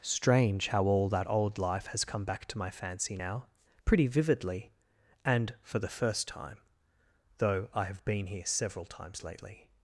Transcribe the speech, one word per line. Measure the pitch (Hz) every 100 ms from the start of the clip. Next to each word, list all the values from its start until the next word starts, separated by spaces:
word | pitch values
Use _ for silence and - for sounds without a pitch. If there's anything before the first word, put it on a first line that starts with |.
Strange | - - - 127 117 98 -
how | 104
all | 95 98 98
that | 98 98
old | 107 104 104
life | 90 95 -
has | 117 -
come | 110
back | 101 95 -
to | 107
my | -
fancy | - 92 90 -
now, | 95 90 113 - _ _ _
pretty | - 202 131
vividly, | 135 156 135 92 92 - _ _ _ _ _
and | - 120 110 -
for | - 117
the | -
first | - 120 - -
time, | - 73 - _ _ _ _ _ _ _ _
though | 107 95 101
I | 110
have | 92 98
been | - 104 95
here | 98
several | - - 107 90 87
times | - 82 -
lately. | 82 85 92 92 _ _